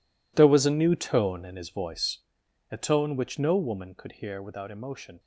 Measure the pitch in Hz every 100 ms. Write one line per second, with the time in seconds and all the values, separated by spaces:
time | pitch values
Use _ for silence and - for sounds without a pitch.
0 | _ _ _ - 151 143 143 151 165 170
1 | - 127 101 90 90 92 87 104 87 80
2 | - - _ _ _ _ _ 110 - 151
3 | 147 135 123 - 143 196 143 98 92 95
4 | 110 - 107 98 98 104 101 104 127 131
5 | - 87